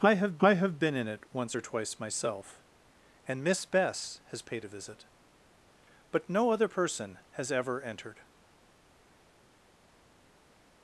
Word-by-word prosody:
I 210 +2 +10
have 195 -5 0
I 200 +2 +10
have 185 -4 +1
been 155 -4 +3
in 120 -3 -1
it 105 -1 -7
once 125 -2 -3
or 120 - -1
twice 115 -1 -5
myself, 110 -3 -4 0.6
and 130 +1 -4
Miss 190 +1 +2
Bess 185 -1 +1
has - - -9
paid 115 -2 -8
a 105 - -12
visit. 100 -2 -13 1.1
But 165 +1 -1
no 220 +6 +4
other 220 -1 +3
person 120 - -2
has 140 -3 -5
ever 125 0 -1
entered." 115 -6 -11
135 Hz, 140 wpm, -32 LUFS, 115-185 Hz, 1.1 s, I